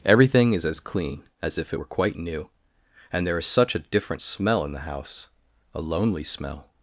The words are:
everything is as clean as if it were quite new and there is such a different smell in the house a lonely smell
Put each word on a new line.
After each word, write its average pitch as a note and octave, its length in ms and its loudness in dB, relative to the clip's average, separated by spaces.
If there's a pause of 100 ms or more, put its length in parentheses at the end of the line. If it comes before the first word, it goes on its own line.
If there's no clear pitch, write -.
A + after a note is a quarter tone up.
everything A#2+ 480 4
is E2+ 120 -2
as D#2+ 140 -2
clean C#2+ 440 -6 (180)
as E2 160 -4
if E2 160 -4
it - 80 -4
were - 100 -6
quite - 300 -2
new E2 340 -6 (600)
and F2+ 140 0
there E2+ 120 0
is E2 80 0
such - 280 4
a F2 60 0
different - 420 -2
smell G2+ 440 2
in C#2+ 80 -4
the C#2 80 -6
house C#2+ 480 -8 (480)
a D#2+ 60 -2
lonely F2+ 420 0
smell C#2+ 440 -4 (140)